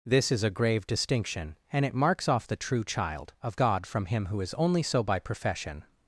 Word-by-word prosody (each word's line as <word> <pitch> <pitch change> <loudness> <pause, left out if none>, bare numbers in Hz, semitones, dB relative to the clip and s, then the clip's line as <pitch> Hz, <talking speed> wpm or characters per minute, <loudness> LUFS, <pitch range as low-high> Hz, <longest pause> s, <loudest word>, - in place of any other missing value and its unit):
This 130 +2 +4
is 120 -5 +2
a 110 - +4
grave 110 0 +1
distinction, 105 - -1
and 140 -1 +3
it 135 - -3
marks 150 +9 +2
off 115 - +2
the - - -2
true 125 -4 -1
child - - -4
of - - -6
God - - +3
from 110 -3 -3
him 110 -2 -2
who 100 +1 -4
is 90 - -5
only 170 +2 +3
so 130 -5 +2
by 100 -3 +1
profession. - - -5
115 Hz, 215 wpm, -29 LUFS, 100-135 Hz, -, This